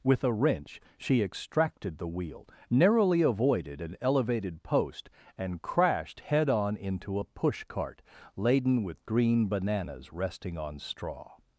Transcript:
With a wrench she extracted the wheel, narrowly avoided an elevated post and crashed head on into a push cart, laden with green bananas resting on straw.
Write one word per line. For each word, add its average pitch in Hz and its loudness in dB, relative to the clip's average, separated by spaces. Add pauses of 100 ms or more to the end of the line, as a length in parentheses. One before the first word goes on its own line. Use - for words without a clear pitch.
With 131 4
a 123 2
wrench 110 0 (160)
she 127 2
extracted 101 -2
the 87 -4
wheel, 85 -6 (240)
narrowly 180 4
avoided 104 0
an 82 -8
elevated 117 0
post - -2 (260)
and 90 -6
crashed 135 0
head 147 0
on 104 0
into 95 -4
a 101 -4
push - -4
cart, - -6 (360)
laden 127 2
with 85 -8
green 117 4
bananas 92 -2
resting 90 -6
on 76 -8
straw. - -10 (240)